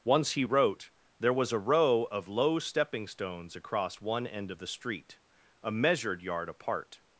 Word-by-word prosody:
Once 150 Hz, +1 st, +4 dB
he 140 Hz, -, +2 dB
wrote: 130 Hz, -5 st, +3 dB, 0.3 s
There 120 Hz, +2 st, +4 dB
was 130 Hz, -2 st, +1 dB
a 115 Hz, -, +2 dB
row 120 Hz, 0 st, +5 dB
of 100 Hz, -3 st, -4 dB
low 155 Hz, +11 st, +2 dB
stepping 150 Hz, -, -1 dB
stones 85 Hz, -3 st, -8 dB
across -, -, -3 dB
one 115 Hz, +3 st, -2 dB
end 100 Hz, -3 st, -8 dB
of 95 Hz, -, -9 dB
the -, -, -11 dB
street, -, -, -7 dB, 0.4 s
a 110 Hz, -, -3 dB
measured 115 Hz, -, +2 dB
yard 85 Hz, -2 st, -4 dB
apart. -, -, -6 dB
115 Hz, 175 wpm, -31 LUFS, 95-135 Hz, 0.4 s, row